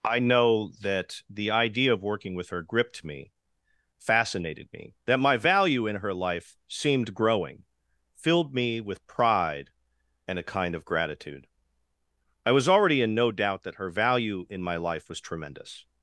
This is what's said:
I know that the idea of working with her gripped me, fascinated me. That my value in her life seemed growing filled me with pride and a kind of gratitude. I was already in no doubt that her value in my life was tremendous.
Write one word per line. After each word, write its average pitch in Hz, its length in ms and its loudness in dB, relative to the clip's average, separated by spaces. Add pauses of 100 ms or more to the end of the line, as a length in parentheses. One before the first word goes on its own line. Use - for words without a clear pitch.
I 113 140 0
know 120 540 4 (100)
that 98 480 -4
the 104 220 -4
idea 117 420 2
of 95 80 0
working 101 320 -6
with 87 160 -8
her 87 140 -6
gripped 117 400 -2
me, 73 280 -14 (680)
fascinated 87 760 -2
me. 85 220 -18 (100)
That 127 140 2
my 135 180 4
value 160 480 2
in 104 120 -2
her 98 160 -4
life 90 440 -4 (100)
seemed 127 460 -2
growing 98 520 0 (500)
filled 160 380 0
me 120 280 -2
with 101 240 -10
pride 87 640 0 (580)
and 92 120 -4
a 82 40 -8
kind 90 300 -4
of 82 120 -8
gratitude. 76 600 -4 (1000)
I 117 60 4
was 135 160 4
already 180 360 4
in 110 100 2
no 117 180 2
doubt 101 320 -2
that 92 120 -10
her 95 160 -8
value 107 580 0
in 92 140 -8
my 87 140 -2
life 85 340 -4
was 82 100 -10
tremendous. - 680 -12 (180)